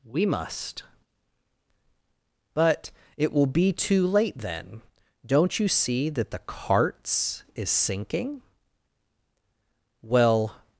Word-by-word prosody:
"We 135 - -1
must!" 200 - -4 1.7
"But 160 0 +1 0.3
it 155 +1 0
will 145 -1 +4
be 175 +8 +2
too 190 +1 +2
late 205 - +1
then! 95 -1 -9 0.4
Don't 145 - +2
you 210 - +2
see 130 -5 +2
that 115 -7 -4
the - - -8
carts - - -1
is - - -4
sinking?" 250 - -1 1.6
"Well!" 115 -2 +3
145 Hz, 100 wpm, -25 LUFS, 115-185 Hz, 1.7 s, will